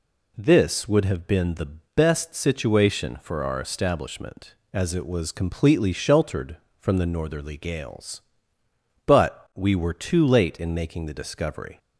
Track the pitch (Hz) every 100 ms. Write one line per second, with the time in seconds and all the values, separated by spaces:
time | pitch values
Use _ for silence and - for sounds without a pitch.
0 | _ _ _ - 104 170 80 - - 104
1 | 98 92 - 98 87 82 76 76 _ -
2 | 160 160 - - 147 127 120 107 104 -
3 | 67 64 - 80 67 65 71 - 95 85
4 | 67 - - - - _ _ 101 90 90
5 | 73 87 80 - 92 - 143 151 98 -
6 | - 147 156 78 67 82 _ _ - 92
7 | 85 85 80 76 73 76 85 82 64 50
8 | - - _ _ _ _ _ _ _ _
9 | - 139 82 - _ - 95 95 85 -
10 | - 175 147 123 85 - 85 82 82 87
11 | 78 73 71 - 78 - 50 - _